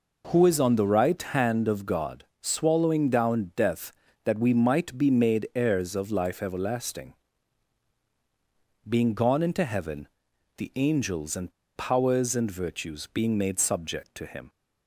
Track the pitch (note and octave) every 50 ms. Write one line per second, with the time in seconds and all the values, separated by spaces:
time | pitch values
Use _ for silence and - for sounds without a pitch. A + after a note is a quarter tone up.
0 | _ _ _ _ - - - E3+ F3+ F3+ E3 D3 C3+ B2 A#2+ A2 G2+ G2 G#2 G#2+
1 | A#2+ D#3 F3 - - - - C#3 B2 A#2 A2+ A2+ A2 A2 G#2+ G2+ G2 G2+ F#2+ E2
2 | D2+ C2+ B1+ C2 - _ _ _ - - - - D#3 D#3+ D#3+ E3 E3 E3 D#3+ D#3
3 | D3 C3+ A#2+ A#2+ A#2 A#2 A#2 A#2 G2+ F2 _ - A2 F#2+ E2 - - - _ _
4 | _ _ _ _ _ A2+ G#2+ G#2+ A#2 B2 A#2+ A#2 A#2 B2 C3 E3 F3 - C3 B2+
5 | C#3+ C#3 C3 A#2+ A#2+ A2+ A2 A2 G2+ - _ B2 A#2+ A#2 G2+ F#2 F2+ F2 G2 G2
6 | G2 G2+ G#2+ F#2+ F2+ F2+ F#2 - G#2 F#2+ F#2 F#2 F#2+ G2+ A#2+ A#2+ - - - -
7 | C2 C2 - _ _ _ _ _ _ _ _ _ _ _ _ _ _ _ _ _
8 | _ _ _ _ _ _ _ _ _ _ _ _ _ _ _ _ _ G#2+ A2+ A#2
9 | A#2+ A#2 G#2+ G2+ A#2 A#2+ C3+ D3 E3+ E3+ E3+ - F3+ B2 G#2+ G2 D#2+ D#2 D2+ D2
10 | C#2+ _ _ _ _ _ _ _ _ _ _ - G#2+ - _ B2+ C3+ D3 D#3 C#3+
11 | G#2+ - F#2 D#2+ D2+ D2+ - F#2+ F2+ - _ _ _ _ _ - - - B2 B2+
12 | C3 B2+ B2+ B2+ B2+ A#2+ B2 A#2+ A#2 G#2+ F#2 F#2 F2+ E2 - - - E2 D2+ D2
13 | - - _ A2 A2 A2+ A2 G2+ G2 F#2+ F#2+ - - - G#2+ F2 D#2+ D#2 - D2+
14 | - _ _ - D#2+ - - C2+ C2 - _ _ _ _ _ _ _